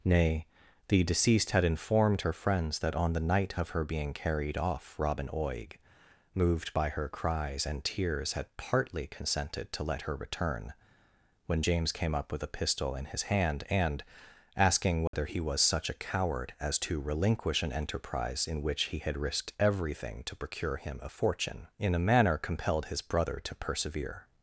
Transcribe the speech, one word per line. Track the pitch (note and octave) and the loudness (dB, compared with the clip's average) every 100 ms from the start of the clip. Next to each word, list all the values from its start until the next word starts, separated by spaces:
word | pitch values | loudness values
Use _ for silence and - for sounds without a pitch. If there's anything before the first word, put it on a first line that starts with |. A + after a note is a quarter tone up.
Nay, | F#2+ F2 E2 D#2+ - _ - _ - | 6 6 6 2 -6 _ -20 _ 2
the | G2 | 4
deceased | F2 F2 - A2+ - | 4 4 4 4 4
had | G2 | 4
informed | F2 D#2 - A2 G#2+ G2 | 4 2 2 4 4 4
her | F#2+ | 0
friends | - - F#2+ D#2+ - | 0 0 2 0 0
that | D#2+ | -2
on | D#2 E2+ | 2 2
the | E2 | 2
night | D#2+ F#2+ F#2+ - | 2 2 2 -2
of | E2 | -2
her | E2+ | -2
being | D2+ D#2 D2 | -2 -2 -4
carried | C2+ E2 D#2 D2 D2 | -2 -2 0 -2 -2
off, | E2+ D2+ - - | -2 -2 -8 -2
Robin | D2+ D2 C#2 | -2 0 -4
Oig, | D#2 D2 A#1+ A1+ - _ - - _ _ | -2 -2 -4 -10 -18 _ -20 -20 _ _
moved | F#2+ F2 E2 - | 2 4 4 0
by | D#2+ D2+ | 0 0
her | D#2+ D2 | -2 -6
cries | - E2+ D#2+ D2 C#2 D2 | -2 -2 0 -2 -4 -4
and | D2 | -2
tears, | - - F2+ C#2+ D#2 | -4 -2 0 0 -2
had | D#2 - - | -4 -6 -10
partly | - B2+ - E2 C2+ | 0 0 2 -6 -8
consented | - - D2+ C#2+ - - | -6 -4 -2 -2 -6 -8
to | - | -4
let | D#2 C#2 | -2 -2
her | - | -2
return, | C#2+ - - E2 A#1+ G#1 - _ _ _ _ _ _ - | -6 -6 -2 -2 -2 -6 -14 _ _ _ _ _ _ -2
when | E2 | 0
James | D#2 E2+ D#2+ | 2 2 0
came | - E2 | 0 0
up | D2+ - | 0 -2
with | D2+ | -6
a | - | -6
pistol | - D#2+ - C#2 | -2 -2 0 -2
in | C2+ D2 | -4 -6
his | - | -6
hand, | - G2+ E2+ C#2+ - | -2 2 2 0 0
and, | G2 E2 C#2+ - - - - _ | 2 2 0 -8 -20 -20 -20 _
asking | - F#2+ - G2 E2 | 2 4 4 2 2
whether | E2 - | 2 -2
he | D2 F2 | -2 -2
was | D#2 C#2+ | -2 2
such | - E2 - | 2 2 -4
a | |
coward | - - F#2+ F2+ C2 B1+ - | -8 -4 -2 0 -2 -6 -6
as | D2+ - | -4 -2
to | - D#2 | -2 -2
relinquish | C#2+ D2+ G2+ A2+ E2 D2+ | -2 2 2 2 0 -2
an | D#2+ | -2
enterprise | C2+ D2 - - C2+ A#1 C2 - | -4 -4 -6 -6 -4 -4 -4 -2
in | D#2 | 0
which | D2 D2 | 0 0
he | - D#2 | -2 -2
had | D#2 C#2+ | -4 -2
risked | C#2+ - - - | -2 -2 -6 2
everything | G#2 G2+ D#2+ C#2 A#1 A1+ | 2 2 -2 -4 -8 -8
to | - - | -10 -8
procure | C#2+ - D#2+ C2+ | -10 -4 -4 -4
him | D#2 C#2 | -6 -8
a | - | -10
fortune, | - A2 - - - D#2+ - | -2 0 0 -6 -8 -14 -4
in | G2+ | 0
a | F2 | 2
manner | F2+ B2 G#2 D2+ | 4 6 6 2
compelled | - D#2+ - D#2 - | -2 -2 0 0 0
his | D2+ | -8
brother | - F2 E2 C2+ | 0 0 0 -4
to | - | -8
persevere. | - - D#2+ D#2 D#2+ - - - _ | -8 -4 -4 -4 -4 -6 -10 -18 _